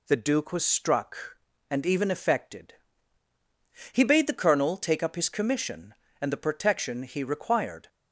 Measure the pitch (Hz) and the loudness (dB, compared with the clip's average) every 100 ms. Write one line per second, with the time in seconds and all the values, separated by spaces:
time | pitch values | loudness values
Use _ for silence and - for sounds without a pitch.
0 | _ 131 107 151 147 175 - - - 127 | _ 0 4 2 0 -4 -2 -2 2 0
1 | - - - - _ _ _ 139 156 185 | 0 -14 -14 -18 _ _ _ -2 0 0
2 | 196 185 - 135 _ - - - _ _ | 0 0 0 0 _ -18 -18 -20 _ _
3 | _ _ _ _ _ _ _ - - - | _ _ _ _ _ _ _ -20 -4 2
4 | 240 302 302 - 175 143 143 190 - 160 | 4 4 2 0 4 4 2 -2 0 0
5 | 165 - - - 214 262 - 82 95 - | 0 -4 -6 -2 -2 -2 -4 -10 -16 -20
6 | _ _ 143 139 156 151 208 196 - 120 | _ _ -4 -2 -2 0 0 0 -4 -8
7 | 127 147 127 113 - 233 117 82 _ _ | -8 -6 -4 -6 0 0 0 -8 _ _
8 | _ | _